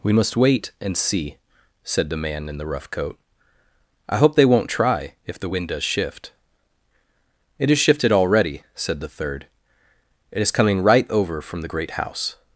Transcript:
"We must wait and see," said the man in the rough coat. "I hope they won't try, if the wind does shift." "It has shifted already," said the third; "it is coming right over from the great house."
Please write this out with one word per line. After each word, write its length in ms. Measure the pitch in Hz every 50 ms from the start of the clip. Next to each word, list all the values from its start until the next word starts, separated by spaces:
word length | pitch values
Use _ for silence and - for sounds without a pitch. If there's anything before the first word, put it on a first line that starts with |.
| -
"We 100 | 104 104
must 220 | 113 104 - -
wait 360 | 117 123 135 135 117 - - _ _
and 160 | 101 98 90
see," 400 | - - - - 92 76 - - _ _ _ _ _ _ _ _ _ _
said 260 | - - 95 87 76
the 80 | 80
man 320 | 78 78 78 76 76 76 76
in 80 | 73
the 80 | 73 76
rough 240 | 78 73 73 - -
coat. 280 | - - 73 - - _ _ _ _ _ _ _ _ _ _ _ _ _ _ _ _ _ _ -
"I 80 | -
hope 180 | 104 139 151 147
they 100 | - 139
won't 240 | 127 123 113 - -
try, 440 | - - 113 123 113 78 71 71 _ _ _
if 140 | - 82 -
the 100 | -
wind 220 | 90 92 92 87 82
does 140 | 82 73 -
shift." 500 | - - 104 92 71 - - - - _ _ _ _ _ _ _ _ _ _ _ _ _ _ _ _ _ _ _ _ _ _ _ _ _
"It 120 | _ 135 139
has 100 | 151 143
shifted 320 | - - 143 - - 113
already," 520 | 107 95 92 90 104 110 95 80 71 - _ _ _
said 260 | - - - 82 76
the 80 | 76 76
third; 380 | _ - 80 73 71 69 - _ _ _ _ _ _ _ _ _ _ _ _ _ _ _ _ _
"it 100 | - 104
is 100 | 107 -
coming 300 | - - 110 107 98 95
right 280 | 92 104 117 131 - -
over 300 | - 107 98 82 82 76
from 200 | - - - 87
the 60 | 85
great 260 | - - 80 82 -
house." 460 | - - - - - - - - - _ _ _ _